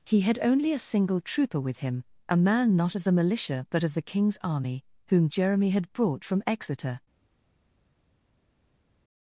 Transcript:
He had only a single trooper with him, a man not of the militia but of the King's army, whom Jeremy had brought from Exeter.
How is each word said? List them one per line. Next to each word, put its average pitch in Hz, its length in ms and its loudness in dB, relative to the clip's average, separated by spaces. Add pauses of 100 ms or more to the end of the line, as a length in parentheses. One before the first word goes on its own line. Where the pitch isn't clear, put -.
He 208 160 4
had 220 200 0
only 285 320 2
a 269 60 -2
single 190 420 0
trooper - 380 -2
with 131 180 -4
him, 127 260 -4 (240)
a 175 100 2
man 208 380 4
not 175 200 0
of 180 100 -6
the 190 80 2
militia 170 580 0
but 165 140 0
of 151 100 -4
the 160 80 -2
King's 202 400 -2
army, 135 400 -4 (260)
whom 170 200 4
Jeremy 196 420 0
had 190 220 -2
brought 185 320 -2
from 190 220 -2
Exeter. 139 540 -6 (2250)